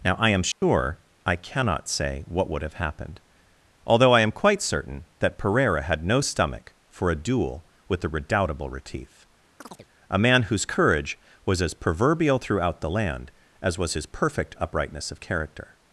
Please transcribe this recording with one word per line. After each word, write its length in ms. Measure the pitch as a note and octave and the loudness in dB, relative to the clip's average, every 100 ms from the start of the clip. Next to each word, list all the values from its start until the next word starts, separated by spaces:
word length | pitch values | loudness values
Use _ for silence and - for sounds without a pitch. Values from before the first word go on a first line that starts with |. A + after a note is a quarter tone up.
Now, 120 | - F#2+ | 0 2
I 140 | A2+ | 2
am 120 | G2 | 2
sure 560 | F2 - F#3 G2 B1+ D#2+ _ _ | 0 0 2 2 0 -6 _ _
I 100 | - | -4
cannot 520 | F#2 - C#3 A#2+ D#2+ - | -4 -4 -2 0 -2 -4
say 360 | - C#2 C2+ - | -4 -4 -6 -6
what 220 | E2+ - | -4 -2
would 140 | D2+ | -4
have 120 | D2+ | -6
happened, 460 | - D2+ - - - _ _ _ _ _ _ - | -6 -6 -6 -14 -16 _ _ _ _ _ _ 2
although 260 | A2+ B2+ | 6 8
I 100 | A#2+ | 8
am 100 | A2 | 4
quite 300 | - G3+ G3+ | 4 2 2
certain 420 | - D2+ C2 C#2 - _ | -2 -4 -4 -14 -14 _
that 180 | F#2 - | -2 0
Pereira 440 | G#2 A2+ B2+ D#2 | 0 2 2 0
had 220 | C#2+ D#2 | 0 -2
no 180 | F2 B2+ | 2 0
stomach 520 | C#3+ - D#2+ A#1 - _ _ | 0 0 -2 -2 -16 _ _
for 220 | - F2+ | -2 0
a 60 | D#2+ | 0
duel 480 | D#2+ B2+ C#2+ C2 - _ _ | -2 0 -2 -6 -16 _ _
with 120 | F#2 | -2
the 80 | D#2 | -2
redoubtable 600 | D#2 C#2+ G#2+ F#2 C#2+ C#2 | -4 0 0 0 -2 -8
Retief, 580 | C2 - C2 A#1 - _ _ _ _ - - - _ _ | -10 -12 -14 -14 -20 _ _ _ _ -20 -20 -20 _ _
a 80 | G2 | 2
man 260 | A#2+ B2+ | 4 4
whose 200 | A2 G2+ | 4 -2
courage 540 | - - D3+ D#2 C#2+ - _ - | 0 2 2 2 -2 -12 _ -8
was 160 | - F#2 | -2 0
as 140 | E2+ | 0
proverbial 640 | - - E2 B2+ E3 D#3 C3 | -2 -4 2 2 2 2 0
throughout 420 | - G2+ F2+ - | 0 0 0 -2
the 100 | D#2+ | -4
land 420 | G2+ G2 B1+ B1+ _ _ _ | -2 -2 -4 -10 _ _ _
as 160 | F#2+ F2 | -4 -2
was 160 | E2+ | -2
his 140 | D#2+ - | -4 -8
perfect 480 | - D#3 - D#2 - | -4 -2 -2 -6 -6
uprightness 500 | E2+ E2 C#2+ D2 - | -4 -2 -4 -6 -12
of 80 | - | -12
character. 600 | - F2 D#2 - - _ _ | -6 -4 -4 -10 -20 _ _